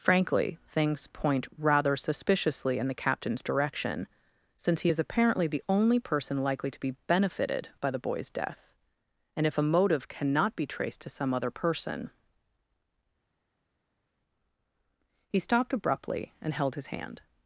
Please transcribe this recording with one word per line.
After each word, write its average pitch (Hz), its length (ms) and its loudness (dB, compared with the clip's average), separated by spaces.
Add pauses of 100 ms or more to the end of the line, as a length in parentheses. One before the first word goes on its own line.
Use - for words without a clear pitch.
Frankly, 180 560 2 (100)
things 151 460 -2
point 135 320 0 (140)
rather 147 360 4
suspiciously 143 840 0
in 123 80 -2
the 135 80 -4
captain's - 480 -2
direction, 135 640 -2 (500)
since 170 240 0
he 175 80 2
is 160 100 2
apparently 196 480 2
the 147 220 -2
only 220 320 4
person 139 420 -2
likely 135 300 -2
to - 80 -18
be 131 160 -4 (120)
benefited 175 600 2 (140)
by 139 100 0
the 127 80 -4
boy's - 300 -4
death, - 440 -8 (640)
and 156 100 0
if 156 120 0
a 147 60 2
motive 165 440 2
cannot 147 480 0
be 156 100 -2
traced - 360 -6
to - 80 -12
some 135 240 -2
other 123 180 -2
person" - 600 -4 (3250)
He 196 100 0
stopped 240 340 2
abruptly - 680 -4
and 156 120 -4
held 135 220 -2
his 139 120 -8
hand. - 340 -8 (240)